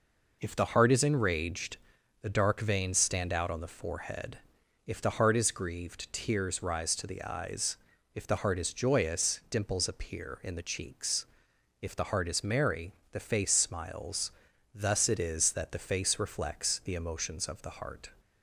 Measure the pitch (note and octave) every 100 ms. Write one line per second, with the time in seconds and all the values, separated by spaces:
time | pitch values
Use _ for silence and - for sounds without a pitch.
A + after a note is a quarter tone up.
0 | _ _ _ _ - - G2 A#2+ A#2+ C3+
1 | D3 D3 G2+ E2 E2+ F#2+ - - - _
2 | _ _ G#2+ G#2 G2+ - G#2+ G2 F#2 F#2+
3 | - F#2 F2 E2+ F2 E2 E2 - F2 E2
4 | - - - - - _ _ _ - A2
5 | G#2 - A2 A#2 A2 - F2+ F2 E2+ -
6 | - - - G#2 F#2 - F2+ E2 E2 -
7 | - F#2 - F2 F2+ F#2+ - - _ _
8 | _ G#2+ - G2+ G#2 F2+ E2+ - B2 C#3
9 | D#2+ E2+ - - - A2+ G2+ F#2 F#2 -
10 | - F2 E2+ - - E2+ - - - -
11 | - - - _ _ _ _ _ F2+ -
12 | F2 G2+ E2+ E2 G2+ A#2+ C#3 E2 F2 -
13 | _ G#2 - A2 F#2+ - - E2+ E2 -
14 | F2+ G2+ - - _ _ _ G2+ G2+ G#2
15 | - A2 E2+ D#2+ - - E2 - - F#2+
16 | F#2 - G#2 - D2+ - - - - E2+
17 | E2 D#2+ - D#2+ - - - - - -
18 | - - _ _